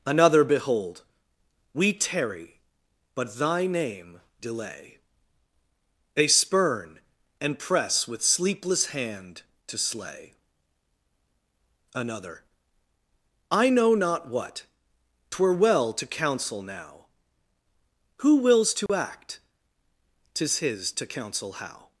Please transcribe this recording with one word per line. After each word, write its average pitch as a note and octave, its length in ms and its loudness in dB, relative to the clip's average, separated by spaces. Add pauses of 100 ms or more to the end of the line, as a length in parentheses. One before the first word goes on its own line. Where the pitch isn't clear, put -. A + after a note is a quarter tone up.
Another D#3 380 6
Behold, A#2+ 600 -2 (720)
we G3 180 0
tarry, A2+ 640 -6 (540)
but A#2+ 220 -6
thy E3 320 0
name. G#2 500 -6 (320)
Delay, A2+ 480 -12 (1200)
They D3+ 120 2
spurn, B2 720 0 (420)
and C#3+ 200 -4
press - 480 0
with A#2 160 -8
sleepless F#3 640 0
hand G2+ 560 -10 (240)
to A2+ 100 -10
slay. D#2+ 560 -8 (1600)
Another A2 480 -8 (1080)
I A3 180 4
know A#3 240 4
not F3 360 0
what A#2 340 -6 (640)
'twere F#3 240 2
well F3 400 4
to C3 140 -8
counsel B2+ 560 -4
now, E2+ 420 -14 (1160)
Who D4 160 8
wills A#3+ 440 6
to G3+ 140 -2
act, - 460 -8 (920)
'tis - 240 -2
his G#2+ 360 -4
to - 120 -6
counsel G#2 460 -8
how. - 380 -14 (100)